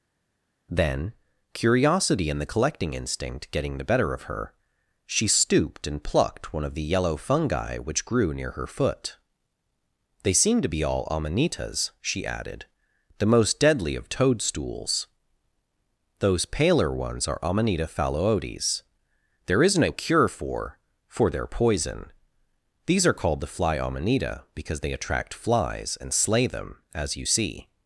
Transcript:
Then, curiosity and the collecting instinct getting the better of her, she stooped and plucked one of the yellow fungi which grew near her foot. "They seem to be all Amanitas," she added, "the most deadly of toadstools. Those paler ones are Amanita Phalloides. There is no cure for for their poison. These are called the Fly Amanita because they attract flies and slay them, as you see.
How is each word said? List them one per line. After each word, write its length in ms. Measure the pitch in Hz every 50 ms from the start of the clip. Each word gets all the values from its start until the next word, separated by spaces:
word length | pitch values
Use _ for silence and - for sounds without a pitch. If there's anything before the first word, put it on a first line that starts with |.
| _ _ _ _ _ _ _ _ _ _ _ _ _ -
Then, 440 | 87 87 85 73 65 67 76 107 - _ _ _ _ _ _ _ _
curiosity 760 | - - 113 120 127 131 147 170 190 - - 151 95 85 73
and 100 | 71 73
the 60 | 73
collecting 480 | - - 110 117 151 - _ - 78 65
instinct 560 | 64 62 - - - 71 62 62 - - -
getting 260 | - 78 71 71 69
the 60 | 67 65
better 300 | - 113 131 104 73 64
of 100 | - -
her, 300 | - 53 53 53 - _ _ _ _ _ _ _ _ _ _ _
she 200 | - - - 110
stooped 640 | 101 - - - _ 202 156 - - - - -
and 160 | 73 73 71 _
plucked 500 | - - 156 - - - - - - -
one 100 | 78 73
of 120 | 69 69
the 80 | 78 78
yellow 320 | 76 90 92 92 85 78
fungi 640 | 71 - - 131 160 165 117 76 64 57 58 62
which 280 | 60 60 78 78 - -
grew 260 | - 113 123 107 80
near 200 | 69 67 64 64
her 160 | - 73 64
foot. 500 | - - - 139 104 - _ - - - _ _ _ _ _ _ _ _ _ _ _ _ _ _ _ _ _ _ _ _ _
"They 120 | - 101 90
seem 280 | - - 202 240 233
to 60 | 147
be 160 | 90 78 76 76
all 240 | 69 65 65 - -
Amanitas," 800 | 78 80 78 76 82 110 151 180 - - 60 53 52 - - - _ _
she 260 | - - - 98 -
added, 400 | 57 60 57 58 - - - - _ _ _ _ _ _ _ _ _ _
"the 80 | _ 104
most 320 | 104 117 117 107 - -
deadly 380 | _ 143 151 156 123 87 73 65
of 120 | 62 -
toadstools. 1000 | _ - - 131 135 123 107 - - - 78 69 62 - - - - - - - _ _ _ _ _ _ _ _ _ _ _ _ _ _ _ _ _ _ _ _ _ _ _
Those 260 | 110 101 95 85 -
paler 460 | _ - - 147 175 180 135 92 71
ones 360 | 65 64 64 60 - 123 -
are 120 | - - -
Amanita 460 | - 85 92 107 117 113 92 78 80
Phalloides. 960 | - - - 78 67 69 76 90 107 113 90 67 60 50 - - - - - _ _ _ _ _ _ _ _ _ _ _ _ _
There 160 | - 90 110 160
is 140 | 196 190
no 140 | 180 135 -
cure 360 | - - - - 160 160 123
for 500 | 92 - - - 67 62 57 53 - - _ _ _ _ _ _
for 240 | _ - - 120 87
their 160 | 73 67 58
poison. 640 | - - - 117 117 107 82 - - 50 53 50 - - _ _ _ _ _ _ _ _ _ _ _ _ _ _
These 180 | - 185 185 175
are 100 | 165 110
called 260 | - - 87 76 69
the 80 | -
Fly 320 | - - - 90 82 78 65
Amanita 640 | 64 64 65 65 78 107 135 123 80 58 - - - _ _
because 280 | 76 76 - 80 73
they 100 | - 73
attract 420 | 67 - - - 71 62 - - -
flies 640 | - - 110 117 117 85 60 53 55 53 - -
and 180 | - - 65 -
slay 320 | - - 95 107 120 127
them, 380 | 98 - 55 50 50 - _ _ _ -
as 220 | 85 73 69 -
you 100 | 67
see. 460 | 62 - - - 110 78 50 - - _ _ _ _